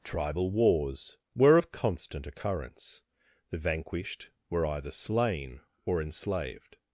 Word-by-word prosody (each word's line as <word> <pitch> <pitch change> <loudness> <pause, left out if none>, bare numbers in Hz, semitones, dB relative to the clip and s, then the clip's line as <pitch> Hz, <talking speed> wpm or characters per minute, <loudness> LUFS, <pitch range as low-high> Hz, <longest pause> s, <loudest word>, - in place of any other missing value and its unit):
Tribal 85 +6 -2
wars 75 -11 +2 0.2
were 140 +6 +10
of 170 0 +4
constant 100 - -3
occurrence, - - -6 0.5
the 85 - -5
vanquished 80 0 -4 0.2
were 85 -1 +1
either 75 -2 -4
slain 105 - 0 0.2
or - - +1
enslaved. 75 0 -3
80 Hz, 115 wpm, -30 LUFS, 75-110 Hz, 0.5 s, were